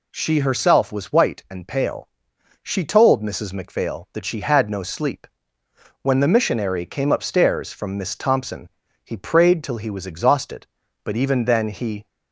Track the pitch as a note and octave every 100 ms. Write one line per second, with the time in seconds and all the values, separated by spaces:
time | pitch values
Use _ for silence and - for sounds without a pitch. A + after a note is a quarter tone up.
0 | _ - - D#3 C3+ B2 F3 D3+ G#2 G#2
1 | - D#3 B2 - _ F#2+ F2 C3+ A2+ G#1+
2 | - _ _ _ _ _ - - D#3+ G#3
3 | A3+ A#2 G#2+ G2 G2+ F#2+ F2+ - F2 D2+
4 | G2 - - A2 G2 D3 G#2+ G2+ F2+ -
5 | D3+ - - _ _ _ _ _ _ _
6 | C3+ C3+ C#3+ G#3+ - B2 G2 F#2 F2 -
7 | C#3+ C3 - F3+ D3 E2 C#2 - G2 G2+
8 | F#2 - C3+ C3 B2+ D2+ - _ _ _
9 | _ A2+ - E3 F3 F3+ C#3+ A#2 G#2+ G2
10 | F2+ D#2+ A#2+ C#3 - - _ _ _ _
11 | - G#2+ C3 C3 A#2 A#2 A2 G2+ A#2 G#2
12 | - _ _